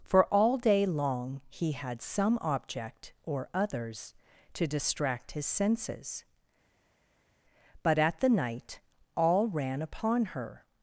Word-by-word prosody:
For 190 Hz, 0 st, +6 dB
all 220 Hz, +6 st, +4 dB
day 205 Hz, -5 st, +4 dB
long 135 Hz, -5 st, -2 dB
he 160 Hz, +3 st, -3 dB
had 125 Hz, -4 st, -7 dB
some 210 Hz, +4 st, +1 dB
object 135 Hz, -6 st, -5 dB
or 140 Hz, -5 st, -4 dB
others 120 Hz, -, -3 dB, 0.4 s
to 170 Hz, -, 0 dB
distract 140 Hz, -3 st, -1 dB
his 150 Hz, -1 st, -5 dB
senses, 220 Hz, +3 st, -1 dB, 1.6 s
but 160 Hz, -2 st, +3 dB
at 160 Hz, +1 st, +3 dB
the 260 Hz, -, +5 dB
night 125 Hz, -, -1 dB, 0.4 s
all 175 Hz, +7 st, +4 dB
ran 140 Hz, -6 st, -3 dB
upon 220 Hz, +8 st, 0 dB
her. 125 Hz, -, -9 dB
155 Hz, 120 wpm, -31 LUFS, 130-200 Hz, 1.6 s, For